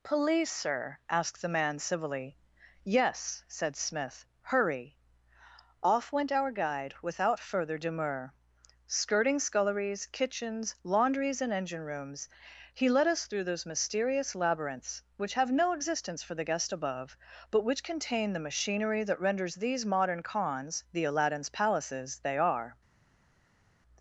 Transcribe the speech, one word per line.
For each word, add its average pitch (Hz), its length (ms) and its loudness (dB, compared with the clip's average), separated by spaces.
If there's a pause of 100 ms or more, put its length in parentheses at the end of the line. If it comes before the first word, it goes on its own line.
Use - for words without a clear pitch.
"Police, 311 480 2
sir?" 139 460 -4 (100)
asked - 360 0
the 175 120 -2
man 151 220 2
civilly. 147 580 -4 (480)
"Yes," 214 640 0
said 151 280 -4
Smith; - 500 -6 (160)
"hurry!" 151 560 0 (880)
Off 208 280 4
went 285 200 0
our 269 180 2
guide 151 540 -2
without 185 360 2
further 160 380 -2
demur. 151 560 -4 (540)
Skirting 220 500 2
sculleries, 202 720 0
kitchens, 226 680 -4 (100)
laundries 262 560 2
and 247 140 0
engine 175 280 -4
rooms, 143 480 -8 (440)
he 262 160 4
led 262 160 6
us 330 220 2
through 202 160 -2
those 175 260 -2
mysterious 247 640 0
labyrinths 160 680 -2 (140)
which 202 180 -4
have 254 160 4
no 339 220 4
existence 294 500 -4
for - 100 -8
the 160 120 -2
guest 160 280 0
above, 131 420 -4 (360)
but 214 100 6
which 240 220 0
contain 233 500 -2
the 160 140 -2
machinery 214 560 0
that 196 180 0
renders 190 320 2
these 240 320 -2
modern 190 380 2
khans 151 680 -2
the 170 120 0
Aladdin's 147 460 2
palaces 143 720 0
they 139 180 0
are. 123 360 2 (1300)